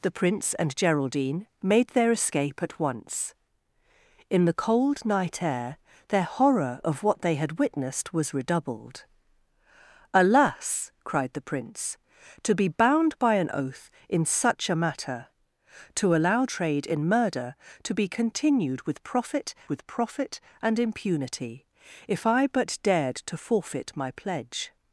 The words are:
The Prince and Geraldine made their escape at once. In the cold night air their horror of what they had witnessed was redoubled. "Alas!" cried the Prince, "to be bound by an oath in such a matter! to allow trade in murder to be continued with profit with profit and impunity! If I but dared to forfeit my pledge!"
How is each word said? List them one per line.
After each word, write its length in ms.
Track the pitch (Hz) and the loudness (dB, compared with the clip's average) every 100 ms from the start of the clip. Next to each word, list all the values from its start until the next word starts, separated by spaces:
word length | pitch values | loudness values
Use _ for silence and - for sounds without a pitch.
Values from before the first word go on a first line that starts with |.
The 100 | 185 | -4
Prince 440 | - 180 208 - | 0 0 0 -4
and 200 | - 156 | -2 -2
Geraldine 720 | - 180 151 135 143 135 165 214 _ | 2 2 2 0 -2 -2 -4 -8 _
made 280 | 190 214 240 | 2 4 4
their 220 | 254 233 | 2 2
escape 520 | 226 - 151 143 - | 2 0 0 -2 -4
at 160 | - - | -8 -2
once. 560 | 151 117 - - - _ _ _ _ _ _ _ _ _ _ | -4 -4 -8 -8 -8 _ _ _ _ _ _ _ _ _ _
In 140 | 185 | 4
the 120 | 170 165 | 4 2
cold 480 | - 233 277 285 | 2 2 2 0
night 380 | 220 196 180 - | 0 0 -2 -4
air 340 | 170 123 120 143 _ - - | -4 -2 -6 -10 _ -20 -2
their 160 | 202 | 0
horror 580 | 175 - 269 247 131 123 | 0 2 4 4 0 -2
of 200 | - 139 | -2 0
what 180 | 208 - | 0 0
they 140 | 175 | 0
had 240 | 147 156 165 | 0 -2 -2
witnessed 520 | 277 - 131 - - | -2 -2 -6 -6 -4
was 220 | 165 151 | -4 -2
redoubled. 720 | 139 127 170 143 110 117 - - _ _ _ _ _ _ _ - - _ | -4 -2 -2 -2 -10 -12 -18 -20 _ _ _ _ _ _ _ -20 -20 _
"Alas!" 800 | 190 185 254 277 - - - - _ | 4 6 6 4 0 -6 -6 -8 _
cried 300 | - 151 131 | -4 -2 -2
the 140 | 147 - | -6 -6
Prince, 500 | 139 - 220 - - _ _ - - | -6 -6 -10 -10 -10 _ _ -20 -6
"to 140 | - | 0
be 120 | 196 190 | 2 2
bound 480 | - 233 311 320 - | 4 4 4 2 2
by 160 | 240 | 2
an 160 | 208 170 | 2 0
oath 400 | 143 131 - - _ - | -2 -4 -8 -20 _ -2
in 160 | 175 | 0
such 460 | 156 - 247 - - | 0 2 0 0 -2
a 100 | 165 | 0
matter! 460 | 165 - - 123 - _ _ _ _ - - | 0 -4 -8 -10 -12 _ _ _ _ -20 -10
to 200 | - 190 | 0 4
allow 320 | 165 170 226 | 4 4 2
trade 420 | 262 - 165 147 - | 0 -2 -2 -2 -2
in 220 | 156 156 | -2 2
murder 480 | 226 220 131 123 - - - | 2 2 -2 -8 -12 -20 -18
to 100 | - | -6
be 140 | 190 196 | -2 -2
continued 760 | - 233 - 302 277 147 131 | -2 -4 0 2 2 2 -2
with 200 | - 147 | -4 -8
profit 520 | - 247 - 285 - - | -2 -4 -2 -6 -6 -16
with 220 | - 143 - | -8 -8 -6
profit 540 | - 240 - 277 - _ _ | -4 -4 -4 -8 -8 _ _
and 200 | 220 226 | 0 0
impunity! 880 | 233 - 202 160 131 - 120 117 _ _ - - - | 0 -2 -2 -2 -2 -6 -10 -12 _ _ -20 -20 -6
If 180 | 185 226 | -2 2
I 220 | 240 277 | 2 2
but 320 | 262 - - | 0 -2 -2
dared 360 | 202 180 135 - - | 2 2 0 -4 -10
to 100 | 160 | -12
forfeit 580 | - 220 - 139 - - | -2 -2 -2 -8 -8 -6
my 140 | 131 | -8
pledge!" 600 | - 202 165 117 - - _ _ | -6 -6 -6 -6 -10 -12 _ _